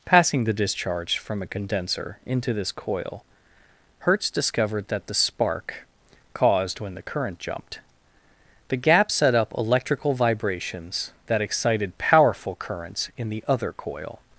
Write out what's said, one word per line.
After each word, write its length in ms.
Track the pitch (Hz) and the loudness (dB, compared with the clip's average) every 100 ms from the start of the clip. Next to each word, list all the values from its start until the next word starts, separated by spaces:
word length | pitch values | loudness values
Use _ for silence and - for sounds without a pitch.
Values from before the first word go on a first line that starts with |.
Passing 380 | - 180 165 139 | 6 6 6 2
the 100 | 110 | 0
discharge 640 | 104 101 - 95 87 87 - | 0 0 -2 -4 -4 -4 -6
from 220 | - 107 | -4 -6
a 60 | 90 | -6
condenser 680 | 110 98 101 90 - - - | -6 -4 -4 -2 -6 -6 -10
into 280 | - 127 123 | -4 -2 0
this 200 | 107 95 | -2 -4
coil, 500 | - - 95 - 107 _ _ _ _ _ _ _ _ | -6 -6 -4 -4 -10 _ _ _ _ _ _ _ _
Hertz 300 | - 196 - | 0 0 0
discovered 560 | - - - 107 107 98 | -2 -2 0 0 -2 -4
that 180 | 104 - | -6 -4
the 60 | |
spark 760 | 104 - - 107 82 - - - _ _ - _ | 0 0 2 0 0 -8 -14 -20 _ _ -20 _
caused 480 | - 123 98 95 - | 2 4 4 0 -4
when 140 | 104 | -8
the 60 | 92 | -8
current 380 | - 151 123 87 | -6 -4 -4 -4
jumped 400 | - - _ - _ _ _ _ _ _ _ _ _ | -6 -8 _ -18 _ _ _ _ _ _ _ _ _
the 80 | 131 | 0
gap 340 | 151 175 214 | 6 6 4
set 240 | - 147 | 2 4
up 180 | 120 110 - | 4 0 -2
electrical 560 | 113 123 - 143 147 | 2 2 2 -2 -2
vibrations 960 | 131 120 107 104 90 - 92 85 - - _ | 2 0 2 -2 -4 -6 -10 -8 -8 -8 _
that 160 | - 110 | -2 -2
excited 560 | 104 - 117 110 98 - | 0 -2 0 0 -2 -4
powerful 580 | - 160 135 104 - | 4 8 6 4 -8
currents 540 | 90 - 92 85 101 - - | -8 -8 -8 -8 -8 -8 -6
in 120 | 113 | -6
the 140 | 107 - | -4 0
other 240 | 127 95 | 0 0
coil. 480 | - - 73 80 - _ | -6 -8 -8 -10 -14 _